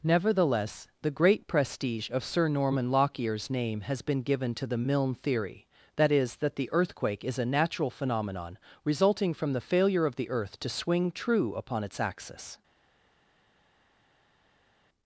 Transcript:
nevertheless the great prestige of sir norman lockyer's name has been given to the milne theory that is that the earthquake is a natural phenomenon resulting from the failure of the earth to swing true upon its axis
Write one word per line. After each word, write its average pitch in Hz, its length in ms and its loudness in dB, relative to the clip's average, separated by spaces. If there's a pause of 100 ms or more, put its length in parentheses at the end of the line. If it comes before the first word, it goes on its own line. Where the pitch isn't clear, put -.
nevertheless 165 840 2 (160)
the 151 80 0
great 165 340 4
prestige 127 640 -2
of 127 140 -2
sir 170 240 0
norman 139 420 0
lockyer's 127 600 0
name 117 300 -2
has 120 200 -4
been 135 220 0
given 127 320 0
to - 100 -4
the 117 120 -2
milne 131 360 0
theory 117 540 -4 (280)
that 151 160 4
is 135 260 2
that 147 180 -2
the 135 160 -2
earthquake 139 520 0
is 120 140 -4
a 123 80 0
natural 143 460 0
phenomenon 104 680 -4 (260)
resulting 185 520 2
from 143 180 -2
the 127 80 0
failure 185 460 2
of 127 80 -2
the 120 160 -4
earth 113 280 -4
to 131 100 -4
swing 175 420 0
true 190 420 0
upon 107 300 -4
its - 160 -8
axis - 580 -6 (2500)